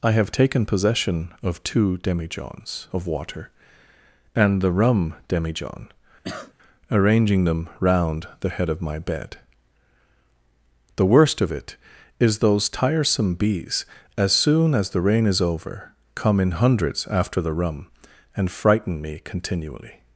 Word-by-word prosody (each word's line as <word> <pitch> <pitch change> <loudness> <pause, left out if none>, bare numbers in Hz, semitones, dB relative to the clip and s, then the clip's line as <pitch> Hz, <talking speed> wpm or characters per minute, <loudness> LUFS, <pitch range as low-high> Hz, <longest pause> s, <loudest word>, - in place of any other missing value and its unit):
I 115 - +3
have 110 -3 +2
taken 130 -3 +2
possession 95 -5 0
of 85 -2 -4
two 95 -3 0
demijohns 85 -3 -6
of 95 -1 -5
water 80 -3 -7 0.8
and 100 -2 +4
the 95 -1 +1
rum 100 -4 +2 0.2
demijohn, 80 -3 -5 1.0
arranging 105 -1 +4
them 80 -1 -1
round 85 -4 +1
the - - -3
head 90 - -3
of 80 +1 -4
my 75 -1 -5
bed. 80 - -7 1.6
The 95 - +3
worst 145 +9 +6
of - - 0
it - - -9 0.4
is 110 -3 +3
those 105 -2 +3
tiresome 130 - +1
bees, 105 -2 -2 0.3
as 100 -1 +3
soon 155 +3 +5
as 100 -5 0
the 90 - -1
rain 110 +3 +3
is 95 -2 +2
over, 85 -2 -5 0.2
come 105 -2 +2
in 90 -1 +1
hundreds 115 0 +1
after - - -1
the 80 -3 -3
rum, 80 -4 -5 0.4
and 95 -2 -1
frighten 105 -4 +1
me 75 +1 -10
continually. 90 -5 -8
95 Hz, 135 wpm, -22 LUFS, 85-110 Hz, 1.6 s, worst